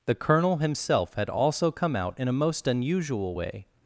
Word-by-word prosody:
The 120 - +2
Colonel 170 +7 +3
himself 150 - 0
had 105 - -3
also 160 +3 +2
come 165 -2 -2
out 90 -4 -4
in 130 -1 -2
a - - 0
most 155 +1 0
unusual 125 - -1
way. 90 +2 -7
135 Hz, 185 wpm, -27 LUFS, 105-155 Hz, -, Colonel